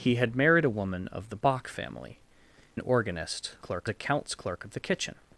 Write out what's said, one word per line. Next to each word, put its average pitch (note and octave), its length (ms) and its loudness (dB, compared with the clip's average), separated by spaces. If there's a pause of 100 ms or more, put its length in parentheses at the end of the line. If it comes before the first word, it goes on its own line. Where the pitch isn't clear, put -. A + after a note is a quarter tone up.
He B2 140 4
had A#2+ 200 2
married D#3 300 6
a C#3 40 6
woman G2 440 -2
of - 160 -8
the G#2+ 60 -8
Bach C3 340 0
family, A#1 480 -10 (560)
an - 100 -6
organist G2+ 760 -2
clerk - 300 -6
a G#2+ 60 -2
Count's - 400 -2
clerk - 300 -6
of A2 80 -14
the - 80 -8
kitchen. - 340 -4 (240)